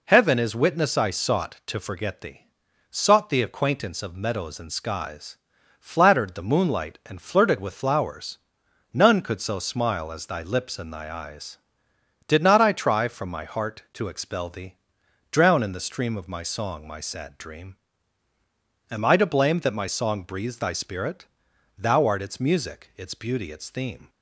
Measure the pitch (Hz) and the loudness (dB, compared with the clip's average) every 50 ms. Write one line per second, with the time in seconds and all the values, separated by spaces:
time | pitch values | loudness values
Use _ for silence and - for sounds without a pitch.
0 | _ - 196 240 226 170 131 120 117 110 101 117 135 180 147 165 156 139 - 143 | _ 8 6 6 8 6 2 2 2 0 0 2 2 2 2 0 -2 0 2 0
1 | 113 101 90 - - - 117 95 90 - - - _ - - 110 - - 98 85 | 0 0 -2 -4 0 0 0 0 0 -4 -8 -16 _ -8 -8 -8 -6 -6 -6 -4
2 | 107 101 - _ - 78 - - _ _ _ _ _ _ _ _ _ _ - - | -4 -6 -6 _ -14 -14 -14 -16 _ _ _ _ _ _ _ _ _ _ -8 -2
3 | - - 208 214 208 - 147 127 113 - - - 143 139 143 139 - 95 87 - | 4 6 6 6 6 2 0 0 0 0 -2 -2 0 0 0 -2 -6 -8 -8 -8
4 | - 92 87 90 101 113 117 107 87 78 76 - 82 82 - - - 117 101 92 | -10 -10 -8 -4 -4 -4 -2 -4 -6 -8 -10 -12 -12 -10 -10 -8 -4 -4 -4 -4
5 | 78 71 76 76 - - - _ _ _ _ _ _ _ _ _ _ - - 160 | -4 -8 -10 -14 -18 -20 -20 _ _ _ _ _ _ _ _ _ _ -6 2 6
6 | 175 196 190 135 107 92 87 90 87 101 135 175 190 165 117 90 78 78 - - | 6 8 6 6 0 -2 -6 -8 -2 0 2 2 2 2 0 -2 -4 -6 -10 -18
7 | _ - - - - - - 185 220 202 156 104 95 95 - - - 135 143 151 | _ -16 -16 -14 -14 2 4 4 6 6 2 0 -2 -10 -8 -4 -2 0 0 0
8 | 123 82 - - - - - _ _ _ _ _ _ _ _ _ _ _ - 120 | 0 -2 -6 -12 -14 -14 -16 _ _ _ _ _ _ _ _ _ _ _ 4 6
9 | 180 233 220 190 127 - 110 95 - - 104 92 - - - 123 120 117 101 85 | 8 8 8 6 2 -2 -4 -2 -2 -4 -4 -4 -4 -6 -2 0 0 2 0 0
10 | 78 80 80 80 - - 92 85 82 87 110 127 127 - - - 87 80 80 78 | -4 -6 -8 -10 -8 -8 -8 -8 -4 -2 -2 -2 -2 -2 -10 -10 -10 -10 -10 -10
11 | 78 78 82 82 78 73 73 76 - - - _ _ _ _ _ _ _ _ _ | -10 -8 -8 -10 -10 -12 -14 -14 -16 -18 -18 _ _ _ _ _ _ _ _ _
12 | _ _ _ _ _ - 151 151 160 185 202 214 226 214 - - - 139 110 107 | _ _ _ _ _ 0 0 4 6 6 6 6 6 4 2 0 0 2 2 2
13 | 117 120 - - 104 90 87 78 78 - - 110 107 110 - - _ _ _ - | 0 -2 -4 -8 -8 -8 -6 -8 -10 -6 -6 -4 -6 -6 -8 -12 _ _ _ -8
14 | 117 92 82 - - _ 107 90 87 87 85 90 92 95 _ _ _ _ _ _ | -8 -8 -8 -10 -10 _ -6 -6 -6 -8 -8 -12 -14 -14 _ _ _ _ _ _
15 | _ _ _ _ _ _ - 165 165 185 175 143 113 98 92 90 - - - - | _ _ _ _ _ _ 4 6 6 6 6 4 0 -2 -4 -6 -8 -8 -6 -4
16 | 127 117 113 101 87 90 90 85 85 - - - 107 95 87 78 78 78 78 78 | -4 -2 -4 -6 -6 -8 -10 -8 -8 -8 -6 -6 -6 -6 -6 -8 -10 -12 -12 -12
17 | - - - 87 76 69 71 _ - 80 78 80 90 95 92 _ _ _ _ _ | -10 -10 -10 -10 -12 -12 -14 _ -16 -14 -14 -14 -16 -16 -18 _ _ _ _ _
18 | _ _ _ _ _ _ _ _ _ _ _ _ _ _ _ _ _ _ 117 107 | _ _ _ _ _ _ _ _ _ _ _ _ _ _ _ _ _ _ -8 -2
19 | 107 123 165 185 208 165 - 135 135 147 165 175 - 131 101 107 101 95 - - | 4 4 4 4 4 2 4 2 4 4 2 0 0 -2 -2 -2 -4 -4 -4 -2
20 | 123 110 107 101 90 - 95 95 104 123 120 - - 92 85 - - - 95 90 | -2 -2 -2 -2 -6 -8 -8 -6 -6 -6 -6 -4 -6 -4 -4 -6 -8 -8 -6 -6
21 | 101 143 180 _ - _ _ _ _ _ _ _ _ _ _ - 98 110 120 151 | -6 -6 -8 _ -18 _ _ _ _ _ _ _ _ _ _ -4 0 2 4 4
22 | 147 110 101 98 98 98 - - 127 143 180 175 117 85 - - - _ _ - | 4 2 2 0 -4 -8 -6 -2 0 0 0 0 -2 -6 -12 -14 -20 _ _ -16
23 | 92 - - _ - 113 127 127 95 78 76 76 - - - 127 131 123 87 - | -14 -14 -12 _ -6 -4 -4 -4 -4 -8 -10 -12 -16 -10 -8 -6 -6 -6 -8 -12
24 | - - _ _ | -18 -20 _ _